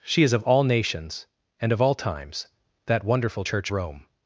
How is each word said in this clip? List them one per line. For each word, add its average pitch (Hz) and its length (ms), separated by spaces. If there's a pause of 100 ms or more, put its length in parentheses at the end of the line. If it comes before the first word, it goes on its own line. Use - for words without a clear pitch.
She - 220
is 127 100
of 113 100
all 131 200
nations, 107 640 (320)
and 113 120
of 110 100
all 135 140
times, 76 520 (400)
that 113 160
wonderful 113 420
Church 98 280
Rome! 82 360 (180)